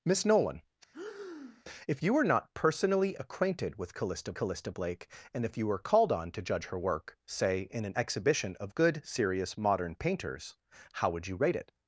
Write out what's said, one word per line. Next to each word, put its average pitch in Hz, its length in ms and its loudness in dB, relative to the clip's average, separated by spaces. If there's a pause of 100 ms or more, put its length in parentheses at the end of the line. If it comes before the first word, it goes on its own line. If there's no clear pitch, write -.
Miss 185 220 2
Nolan, 127 380 4 (1200)
if 143 160 -2
you 190 100 4
were 294 120 4
not 127 280 2
personally 190 640 2
acquainted 180 640 -2
with 92 160 -8
Callista 92 400 -4
Callista 95 380 -4
Blake, 90 360 -6 (280)
and 120 100 -2
if 110 100 -6
you 110 120 0
were 101 100 0
called 208 340 4
on 85 200 -2
to 101 100 -8
judge 90 240 -2
her 92 140 -6
work, 85 360 -2 (120)
say 95 420 0
in 113 160 -6
an 98 120 -6
exhibition 117 640 0
of 101 120 -10
good 160 320 0
serious 95 520 0
modern 92 380 2
painters, 92 600 -4 (380)
how 104 160 2
would 85 180 -2
you 92 80 -4
rate 123 220 2
it?" - 160 -10 (160)